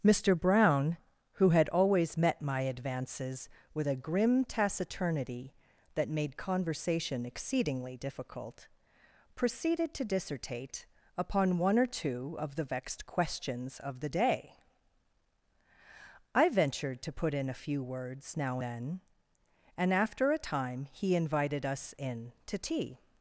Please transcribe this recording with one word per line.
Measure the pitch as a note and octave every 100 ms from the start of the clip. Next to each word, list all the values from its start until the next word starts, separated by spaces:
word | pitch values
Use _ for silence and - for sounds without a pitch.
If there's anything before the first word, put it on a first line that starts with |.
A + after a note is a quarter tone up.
Mister | G#3 G#3 -
Brown, | F3 F3+ G#3 G#3 C#3 C#3+ E3+ _ _ _
who | - F#3+
had | E3 D#3
always | F3 G3 F#3+ E3 -
met | E3 -
my | D3 C3
advances | C3 B2+ B2+ B2+ B2+ - C3 C3 - - _
with | D#3 C#3+
a |
grim | C3 C#3+ F3 A3+ B3+
taciturnity | B3+ - G3+ - F#3 - F3+ D#3 B2+ B2 C3+ _ _ _ _
that | - B2
made | D#3 D3 -
conversation | - F#3 E3+ D#3 - E3 - B2+
exceedingly | A#2+ - - C4 E3+ C3 B2+ B2+
difficult, | C3+ - B2+ B2 A2+ - - _ _ _ - _ _
proceeded | - A#3+ - E4 E4 E4
to | -
dissertate | A3+ F#3+ - C#3 - A#2+ C3 - - _ _ -
upon | F3 G3 F#3+ F3
one | F#3 A3
or |
two | B3 - D3+ B2 C3+ D#3
of | D3+
the | C#3
vexed | C#3+ B2+ - -
questions | - - E3+ - - B2 B2+ -
of | C#3 B2+
the | D3
day. | D#3+ B3 E3 - - _ _ _ _ _ _ _ _ _ _ _ _ - - - - _
I | A#3 E4+
ventured | G#3+ D3 - C#3 B2
to | -
put | - D#3+
in | C#3+ C3+
a | B2
few | - C#3+
words | B2+ B2+ B2+ C3 -
now | D#3+ C3+ B2+
then, | B2 A#2 B2+ F#3 _ _ _ _ _ _ _ -
and | F3+
after | F#3+ A3 - C4+
a | D#4
time | - C#3+ B2+ B2+ C#3+
he | - F#3+
invited | F3+ D#3+ D3+ C#3+ C#3+
us | C3+ C#3 - -
in | C3+ A#2 A#2 - -
to | G3
tea. | - D#4+ A#2+ B2+ _ _